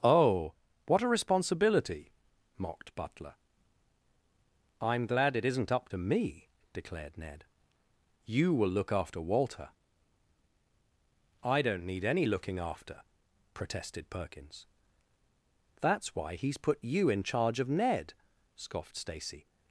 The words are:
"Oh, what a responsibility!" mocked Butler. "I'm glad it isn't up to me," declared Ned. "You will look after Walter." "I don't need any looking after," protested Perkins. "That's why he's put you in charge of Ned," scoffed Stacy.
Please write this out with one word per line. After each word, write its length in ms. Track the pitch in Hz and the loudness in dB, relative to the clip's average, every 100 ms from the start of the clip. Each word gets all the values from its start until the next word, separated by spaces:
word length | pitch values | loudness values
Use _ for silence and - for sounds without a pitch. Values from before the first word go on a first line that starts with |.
"Oh, 500 | 120 165 139 95 80 _ _ _ - | 8 8 8 4 -2 _ _ _ 2
what 160 | 180 | 2
a 40 | 247 | 4
responsibility!" 1040 | 233 - 185 180 165 214 190 - 78 - _ _ _ _ - | 0 4 2 2 2 4 4 0 -10 -10 _ _ _ _ -8
mocked 400 | 85 85 - - | -8 -8 -12 -8
Butler. 380 | 82 - 73 - _ _ _ _ _ _ _ _ _ _ _ _ _ _ | -8 -10 -16 -16 _ _ _ _ _ _ _ _ _ _ _ _ _ _
"I'm 260 | 110 120 113 | -2 0 2
glad 300 | 123 139 123 | 2 2 2
it 80 | |
isn't 260 | 117 131 101 | 0 0 0
up 180 | 123 - | -2 -2
to 100 | 92 | -4
me," 520 | 92 190 233 - _ _ _ | 0 0 0 -6 _ _ _
declared 440 | - - 82 76 82 | -12 -10 -10 -10 -12
Ned. 280 | 80 76 - _ _ _ _ _ _ _ | -12 -14 -20 _ _ _ _ _ _ _
"You 280 | - 117 180 | -4 0 2
will 160 | 143 98 | 4 2
look 240 | 98 95 | 2 0
after 280 | 101 87 87 | -2 -2 -6
Walter." 500 | 82 113 135 - 69 _ _ _ _ _ _ _ _ _ _ _ _ _ _ _ _ _ | 0 0 0 -6 -16 _ _ _ _ _ _ _ _ _ _ _ _ _ _ _ _ _
"I 180 | 123 139 | 0 2
don't 240 | 127 95 | 2 0
need 200 | 87 92 | -4 -2
any 220 | 101 170 127 | 0 2 2
looking 320 | 98 - 92 | 0 -2 -4
after," 440 | 85 - - - - _ _ _ _ | -4 -8 -12 -16 -18 _ _ _ _
protested 540 | - 95 92 - - 73 | -10 -8 -6 -8 -12 -10
Perkins. 580 | 92 80 - 71 - - _ _ _ _ _ _ _ _ _ _ _ | -8 -8 -12 -18 -20 -20 _ _ _ _ _ _ _ _ _ _ _
"That's 340 | 156 208 - | 0 0 -4
why 200 | - 78 | -8 -6
he's 220 | 87 135 143 | -4 -4 -2
put 260 | - 147 | -2 -2
you 260 | 117 175 175 | -2 2 2
in 140 | 98 | 2
charge 360 | 95 120 117 117 | 0 0 0 0
of 100 | 127 | -2
Ned," 440 | 156 247 139 76 - _ _ _ | 0 2 0 -4 -18 _ _ _
scoffed 420 | - - 87 - - | -20 -8 -8 -8 -12
Stacy. 500 | - 78 - 71 _ _ _ | -10 -10 -10 -14 _ _ _